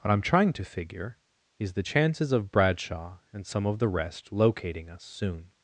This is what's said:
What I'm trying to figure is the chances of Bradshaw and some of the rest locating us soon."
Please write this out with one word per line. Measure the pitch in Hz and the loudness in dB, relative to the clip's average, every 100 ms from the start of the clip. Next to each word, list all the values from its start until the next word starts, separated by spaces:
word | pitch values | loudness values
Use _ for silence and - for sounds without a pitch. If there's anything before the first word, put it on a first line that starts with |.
What | 104 | 2
I'm | 104 | 2
trying | - 175 202 | 4 4 4
to | - | 0
figure | 92 - 82 98 101 - _ _ _ _ | -6 -8 -10 -8 -10 -12 _ _ _ _
is | 101 | -4
the | 92 | -4
chances | 95 147 156 156 147 | 0 2 2 0 0
of | 127 101 | 0 2
Bradshaw | 107 95 90 - 85 85 95 _ | 4 4 2 -6 -8 -10 -16 _
and | 104 95 | -14 -6
some | 107 101 | -2 -2
of | 104 | 0
the | 113 | 0
rest | 90 80 - - | 0 -4 -8 -8
locating | 101 110 110 90 82 82 | 4 4 4 -8 -10 -12
us | 85 | -16
soon." | - - 101 82 87 _ | -18 -6 -6 -6 -14 _